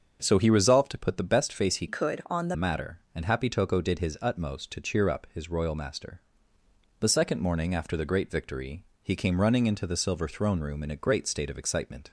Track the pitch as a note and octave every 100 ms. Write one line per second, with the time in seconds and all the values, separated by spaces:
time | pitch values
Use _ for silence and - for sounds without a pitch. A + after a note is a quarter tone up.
0 | _ _ - G2 A2 A2 F#2+ B2+ - -
1 | - F#2+ F2+ A#2 - - G2 - - -
2 | D3+ - - F3 F3 F3+ F3+ D#3+ - F2
3 | _ E2 E2 A#2 B2 - F#2+ F#2 F2 F2
4 | E2+ D2 A#2+ F2 D2+ C2+ - - - G#2+
5 | G2 C2+ - - D#2 E2+ E2 D#2 C#2 -
6 | - - _ _ _ _ _ _ _ _
7 | A2 - E3 - F2+ E2 E2 F2+ - E2
8 | D2 F#2+ F2+ D#2+ - C2+ C2 D#2+ - _
9 | - F#2+ G2 F2+ G#2+ B2 A2+ G#2 F2 F2
10 | - E2 D#2+ - G#2 F2+ D2 D2 D2+ D2
11 | - A#2 - - C#2+ C2+ - A#2+ - -
12 | -